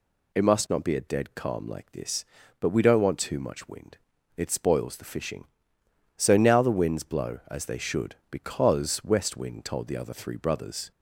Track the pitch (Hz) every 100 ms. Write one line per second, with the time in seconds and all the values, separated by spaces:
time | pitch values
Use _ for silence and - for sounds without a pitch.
0 | _ _ _ - 104 107 - 80 87 71
1 | - 71 69 - - 57 55 50 - -
2 | - - - _ - _ 87 107 117 117
3 | 98 87 - 73 64 - - - - -
4 | _ _ _ - 85 - 92 76 62 -
5 | - - - 50 - _ _ _ _ _
6 | _ - - 101 117 120 127 98 82 80
7 | - 78 60 60 - - - 62 - 76
8 | 55 - _ 69 - - 120 73 73 -
9 | - 104 - 62 64 58 - 65 58 64
10 | 58 60 - 58 80 78 50 - - _